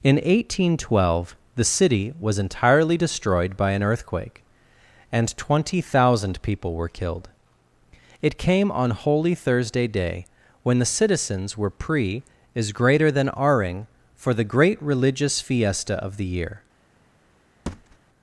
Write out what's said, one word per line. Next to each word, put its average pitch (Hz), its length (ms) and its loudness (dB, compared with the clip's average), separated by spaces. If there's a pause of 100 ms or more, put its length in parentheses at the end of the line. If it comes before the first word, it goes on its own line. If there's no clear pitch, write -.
In 139 200 6
eighteen 180 540 2
twelve 87 580 0 (200)
the 123 80 0
city 113 560 2
was 107 200 -2
entirely 147 580 2
destroyed 95 640 -2
by 98 140 0
an 98 120 0
earthquake 101 560 -4 (720)
and 117 240 -2
twenty 156 460 -2
thousand 120 600 2
people 95 320 -4
were 85 140 -4
killed. 85 400 -8 (920)
It - 160 0
came 190 340 2
on 123 200 0
Holy 156 420 0
Thursday 123 540 -2
day, 90 360 -4 (400)
when 123 140 2
the 120 80 2
citizens 107 720 -2
were 104 120 -2
pre 120 540 -4 (300)
is 110 180 -4
greater 143 400 4
than 135 240 0
aring 110 520 0 (280)
for - 160 -2
the 110 140 0
great 147 360 2
religious 139 600 0
fiesta 107 540 -2
of 95 200 -8
the 101 120 -4
year. 90 360 -6 (1600)